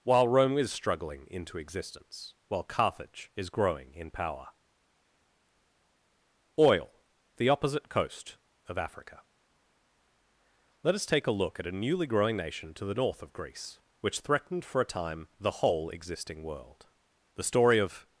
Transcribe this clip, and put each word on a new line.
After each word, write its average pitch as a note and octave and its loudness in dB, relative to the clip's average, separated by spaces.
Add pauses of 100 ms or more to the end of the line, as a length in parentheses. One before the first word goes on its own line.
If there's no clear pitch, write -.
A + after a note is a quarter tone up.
WHILE B2+ 6
Rome C3 6
is C3+ 0
struggling D2+ -4
into F2+ -8
existence, - -12 (140)
while F2+ -4
Carthage - -2
is F#2 -8
growing C#2+ 0
in E2 -12
power D2 -6 (2000)
oil A#2+ 8 (480)
the A#2+ 2
opposite C#3+ 0
coast - -4 (300)
of F2+ -8
Africa, - -10 (1600)
let F3+ 2
us G#3 -4
take D3+ 0
a A2+ 2
look F2+ 0
at E2+ -6
a F2 -6
newly C#3 -2
growing A2 2
nation D#2+ -8
to G2+ -8
the G2 -2
north G#2 -2
of D#2+ -20
Greece, - -12 (220)
which - -2
threatened D#3 -2
for - -2
a A#2+ 2
time D#2+ -6 (120)
the G2 -2
whole E2 0
existing E2 -10
world. C#2+ -12 (480)
The - -6
story A#2+ 6
of - -2 (120)